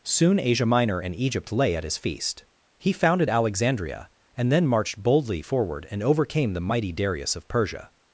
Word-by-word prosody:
Soon 180 +4 +4
Asia 120 -5 +2
Minor 115 -5 +3
and 90 0 -6
Egypt 130 +1 -3
lay - - +2
at - - -4
his - - -2
feast. - - -4 0.3
He 195 +2 0
founded 170 - +3
Alexandria, 115 -2 -1 0.3
and 125 +2 +1
then 165 +1 +4
marched 110 -4 0
boldly 120 - +2
forward 115 - -3
and 100 0 -6
overcame 150 -4 +1
the 90 - -5
mighty 100 +1 -2
Darius 90 -5 -2
of - - -15
Persia. - - -3
120 Hz, 175 wpm, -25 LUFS, 100-150 Hz, 0.3 s, Soon